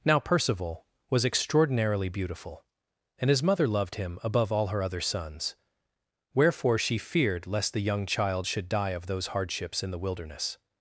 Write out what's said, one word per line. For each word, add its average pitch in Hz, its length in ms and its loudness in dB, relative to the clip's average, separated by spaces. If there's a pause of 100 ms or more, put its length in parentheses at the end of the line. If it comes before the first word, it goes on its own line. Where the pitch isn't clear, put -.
Now, 156 160 6
Percival 92 640 0 (260)
was 123 120 4
extraordinarily 117 840 2
beautiful 90 540 -6 (560)
and 127 100 2
his 139 140 4
mother 180 240 4
loved 101 280 0
him 87 280 -4
above 110 280 2
all 107 160 2
her 101 140 0
other 92 200 -2
sons. 80 540 -6 (800)
Wherefore 135 460 4
she 117 180 0
feared 98 480 0
lest 98 300 -2
the 107 80 0
young 101 240 0
child 95 420 0
should 92 240 -4
die 101 220 0
of 87 160 -6
those 92 220 -4
hardships 92 540 -4
in 95 80 -4
the 87 80 -6
wilderness. 87 600 -6 (220)